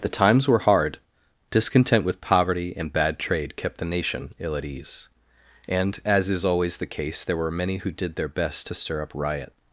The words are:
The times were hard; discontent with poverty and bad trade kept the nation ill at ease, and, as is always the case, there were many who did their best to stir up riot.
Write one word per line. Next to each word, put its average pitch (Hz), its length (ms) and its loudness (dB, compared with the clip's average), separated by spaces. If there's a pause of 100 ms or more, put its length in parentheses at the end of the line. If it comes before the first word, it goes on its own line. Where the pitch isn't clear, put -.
The 104 80 -2
times 113 380 6
were 113 180 4
hard; 90 320 4 (540)
discontent 113 540 4
with 90 160 -2
poverty 90 540 2
and 80 160 -6
bad 78 280 0
trade 76 360 -4
kept - 220 -6
the - 80 -6
nation 85 540 -4
ill 82 160 -4
at 73 100 -6
ease, - 440 -10 (600)
and, 95 340 0
as 101 240 2
is 92 160 0
always 90 340 0
the 85 100 -6
case, - 360 -6
there 85 140 -2
were 82 140 -2
many 90 260 -4
who 92 140 -4
did 85 240 -6
their 80 120 -4
best 76 400 -4
to 87 80 -6
stir - 280 -4
up - 100 -10
riot. 71 380 -4 (220)